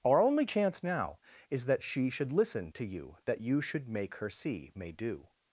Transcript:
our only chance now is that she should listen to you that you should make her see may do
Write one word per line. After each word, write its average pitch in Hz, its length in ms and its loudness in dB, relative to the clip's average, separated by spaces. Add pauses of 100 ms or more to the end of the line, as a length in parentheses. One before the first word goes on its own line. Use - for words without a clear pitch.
our 135 160 8
only 277 280 6
chance 202 360 0
now 147 380 -2 (300)
is 127 160 -2
that 131 180 2
she 131 260 0
should 131 220 -4
listen 120 400 0
to 120 140 -6
you 80 400 -10
that 113 160 0
you 131 200 2
should 143 280 -4
make 104 260 -4
her 104 140 -6
see 90 440 -6
may 85 200 -8
do 90 340 -6 (260)